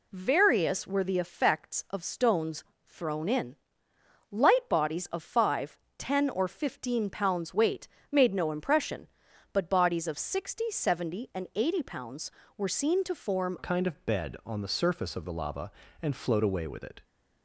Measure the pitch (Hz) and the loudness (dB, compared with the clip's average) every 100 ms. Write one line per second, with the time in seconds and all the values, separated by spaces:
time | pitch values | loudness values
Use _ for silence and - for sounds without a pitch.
0 | _ 185 185 311 403 226 156 - - 196 | _ -6 0 4 6 4 2 -2 -2 -2
1 | 180 185 170 - 233 160 - - - 196 | 0 0 -2 2 2 2 -4 -10 -6 -8
2 | - - 240 180 160 151 - _ _ - | -8 0 2 2 0 -6 -14 _ _ -6
3 | 160 151 160 247 123 - _ _ _ _ | -4 -2 0 0 -2 -12 _ _ _ _
4 | _ _ _ 202 285 494 - 165 151 160 | _ _ _ 4 6 4 2 0 2 -2
5 | - 127 - 240 196 135 143 - _ - | -4 -8 -2 2 2 0 -4 -10 _ -14
6 | - 285 285 - 185 - 294 - 247 240 | -2 0 0 0 -2 -2 -6 -4 -4 -2
7 | 208 - 196 180 165 196 220 139 - _ | -2 0 0 0 -2 2 2 0 -10 _
8 | _ 285 247 190 160 151 - 302 - 107 | _ 4 4 4 0 -2 2 2 2 -10
9 | 78 _ _ - _ 202 170 185 175 170 | -10 _ _ -20 _ -2 2 4 4 2
10 | 160 151 - 381 - - 453 - 208 170 | -2 -6 -4 -4 -4 -6 -4 -2 0 0
11 | 170 185 247 185 180 - 277 370 - 151 | -2 -6 -6 -8 -6 0 0 0 -4 -8
12 | 120 139 - - - - 196 - 285 370 | -8 -10 -12 -14 -20 -4 -2 0 2 2
13 | 370 339 - 185 180 185 - 180 180 - | 0 -4 -2 0 0 -4 -2 0 0 -4
14 | - 101 78 - - 107 101 - 170 - | -2 -2 -2 -8 -8 -6 -4 0 0 0
15 | 92 - 82 82 76 71 92 - - - | -4 -4 -6 -4 -4 -4 -8 -12 -20 -6
16 | 156 - - 107 104 92 80 58 - - | -6 -4 0 2 2 0 -4 -6 -12 -16
17 | _ _ _ _ | _ _ _ _